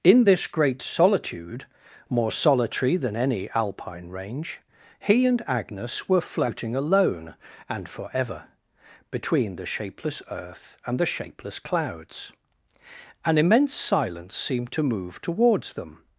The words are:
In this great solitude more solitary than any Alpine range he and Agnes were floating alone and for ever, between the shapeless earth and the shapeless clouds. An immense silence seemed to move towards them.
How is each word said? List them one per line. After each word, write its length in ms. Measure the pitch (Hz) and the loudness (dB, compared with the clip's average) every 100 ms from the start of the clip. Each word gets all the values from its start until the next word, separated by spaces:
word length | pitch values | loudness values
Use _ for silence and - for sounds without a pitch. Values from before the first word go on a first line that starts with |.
In 220 | 175 247 | 8 8
this 240 | 208 180 - | 8 4 2
great 340 | - 143 127 | 2 2 0
solitude 840 | - - 185 202 - 87 85 123 - _ - - _ | -6 4 4 4 -2 -10 -10 -12 -14 _ -20 -20 _
more 240 | 120 113 | 0 0
solitary 640 | - 156 131 117 - 131 175 | 2 4 4 2 0 0 0
than 220 | 127 107 | -2 0
any 320 | 135 107 95 | 0 0 -2
Alpine 580 | 113 107 - - 87 90 | -2 -2 -4 -12 -12 -10
range 540 | 92 98 131 165 - _ _ - _ | -8 -8 -8 -10 -14 _ _ -20 _
he 280 | - 240 254 | 2 4 4
and 160 | 247 - | 2 0
Agnes 640 | 123 98 98 104 - - | -2 -2 -8 -6 -8 2
were 140 | 185 | 0
floating 520 | - - 127 - 113 | 2 -2 -2 -2 -4
alone 640 | 127 147 196 170 85 82 - - - - | -2 2 4 4 0 -8 -16 -20 -20 -8
and 200 | 110 85 | -8 -6
for 200 | - 98 | -10 -4
ever, 340 | 131 120 80 - _ _ _ - - _ | -2 -2 -6 -12 _ _ _ -20 -20 _
between 460 | 120 - 156 107 90 | -8 0 0 0 -4
the 80 | 90 | -8
shapeless 560 | - 101 - 156 - - | -6 -8 -6 -8 -8 -8
earth 460 | 90 90 92 - - - | -10 -10 -16 -20 -12 -6
and 160 | 127 | -2
the 40 | 170 | -2
shapeless 540 | - - - 101 - | -4 -10 -10 -12 -10
clouds. 720 | - 170 143 82 80 - - _ _ _ _ _ - - - _ - | -4 -4 -2 -8 -12 -14 -14 _ _ _ _ _ -20 -20 -20 _ 2
An 120 | 156 | 4
immense 360 | 170 226 285 | 6 4 4
silence 640 | - - 170 110 85 87 - | 0 0 0 0 -6 -10 -6
seemed 340 | - 127 123 | -2 -2 -2
to 120 | - | -2
move 360 | 147 107 90 - | 0 -2 -4 -8
towards 540 | - 175 240 196 - | -6 2 2 2 -2
them. 300 | - 82 80 _ | -10 -12 -16 _